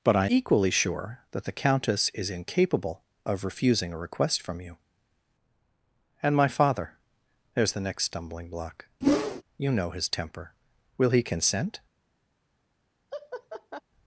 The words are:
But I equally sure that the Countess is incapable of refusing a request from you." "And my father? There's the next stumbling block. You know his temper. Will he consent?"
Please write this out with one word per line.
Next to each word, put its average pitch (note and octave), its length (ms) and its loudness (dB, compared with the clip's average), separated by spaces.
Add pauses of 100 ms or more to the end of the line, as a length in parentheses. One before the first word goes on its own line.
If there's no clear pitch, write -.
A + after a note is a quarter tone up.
But G#2+ 120 8
I G2 120 6
equally G#2+ 440 4
sure F#2 480 -2 (120)
that - 140 -6
the - 60 -4
Countess B2+ 600 0
is F#2+ 160 -6
incapable F2+ 720 -2 (240)
of G2 180 -2
refusing F#2+ 500 0
a E2 40 -8
request C3+ 440 -2
from E2+ 180 -8
you." F2 180 -14 (1400)
"And D3 140 2
my C#3+ 120 6
father? C3+ 500 0 (560)
There's A2+ 180 2
the G#2 100 -6
next F#2+ 240 -4
stumbling E2+ 440 -10
block. E2 380 -10 (680)
You C#3 160 -2
know F#2 180 0
his F2 180 -6
temper. E2 440 -8 (460)
Will B2+ 120 4
he A#2+ 120 6
consent?" G2+ 580 -2 (2250)